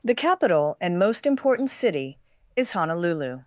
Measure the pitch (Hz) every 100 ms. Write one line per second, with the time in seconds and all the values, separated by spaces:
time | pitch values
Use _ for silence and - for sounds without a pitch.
0 | 233 240 320 370 247 156 147 - 180 175
1 | 202 233 285 269 269 240 269 - 240 147
2 | 135 - _ _ _ - 254 202 160 170
3 | 175 160 131 131